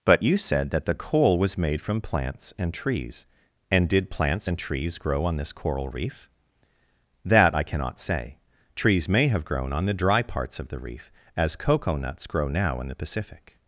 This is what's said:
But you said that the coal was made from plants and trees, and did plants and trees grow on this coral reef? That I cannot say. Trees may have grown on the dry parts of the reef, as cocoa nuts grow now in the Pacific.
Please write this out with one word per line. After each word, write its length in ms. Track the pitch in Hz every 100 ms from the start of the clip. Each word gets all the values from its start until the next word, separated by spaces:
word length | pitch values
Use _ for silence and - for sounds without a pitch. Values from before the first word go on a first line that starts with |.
But 180 | - 87
you 160 | 113 196
said 320 | - 71 71
that 160 | 78
the 80 | -
coal 440 | 78 - 151 127 87
was 200 | 95 -
made 240 | 80 76
from 200 | - 107
plants 520 | - 80 65 67 - -
and 160 | 87
trees, 520 | - 139 104 60 - - _ _ _ _
and 200 | 92 87
did 200 | 98 90
plants 380 | - 73 90
and 120 | - 85
trees 420 | - 69 80 -
grow 260 | 78 71
on 120 | 85 78
this 160 | 73
coral 360 | - 80 69 67
reef? 400 | 64 101 - - _ _ _ _ _ _ _ _ _
That 320 | 90 110 90
I 80 | 80
cannot 380 | 76 78 64 -
say. 360 | - 82 58 - _ _ _
Trees 340 | - 113 95 85
may 200 | 104 147
have 160 | 101
grown 280 | 73 67 65
on 140 | 71 95
the 80 |
dry 280 | 101 95 107
parts 360 | 117 - 62 -
of 100 | 65
the 120 | 67
reef, 320 | 62 60 - _ _ -
as 200 | 80 -
cocoa 400 | - 151 - 76
nuts 300 | 65 78 -
grow 220 | 82 71
now 320 | 80 92 64
in 80 | 65
the 80 | 64
Pacific. 600 | - 107 107 - - _